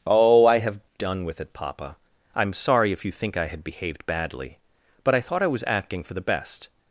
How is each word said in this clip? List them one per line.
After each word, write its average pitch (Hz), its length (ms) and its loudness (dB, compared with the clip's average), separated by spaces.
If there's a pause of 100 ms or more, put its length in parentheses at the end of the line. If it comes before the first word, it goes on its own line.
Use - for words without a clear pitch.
"Oh, 117 380 8
I 117 140 6
have 107 200 -4 (180)
done 92 280 -4
with 80 140 -6
it, 76 140 -12
papa. 69 440 -10 (360)
I'm 101 200 -2
sorry 117 380 2
if 90 140 -6
you 98 60 -4
think 104 260 -8
I 82 100 -4
had 76 160 -12
behaved - 420 -10
badly; 71 520 -6 (460)
but 131 100 2
I 123 80 0
thought 180 220 -4
I 190 40 0
was 131 200 -2
acting 95 360 -4
for - 120 -14
the 92 60 -6
best. - 480 -6 (200)